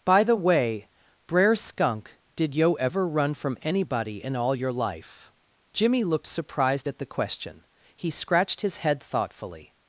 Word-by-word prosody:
By 190 +3 +7
the 235 +1 +4
way, 125 - +2 0.4
Brer 190 +6 +5
Skunk, 115 - -2 0.2
did 155 -4 -1
yo' 165 +2 +5
ever 170 +7 0
run 150 -2 0
from 135 -4 -5
anybody 120 - -2
in 130 0 -4
all 125 +2 +1
your 130 0 -3
life?" 115 -10 -6 0.4
Jimmy 235 +3 +3
looked 160 -5 -1
surprised 140 -4 -1
at 140 - -6
the - - -5
question. - - -6 0.3
He 170 - -5
scratched 175 +6 +1
his 200 -4 -2
head 150 -3 0
thoughtfully. 80 -3 -6
150 Hz, 160 wpm, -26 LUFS, 125-180 Hz, 0.4 s, By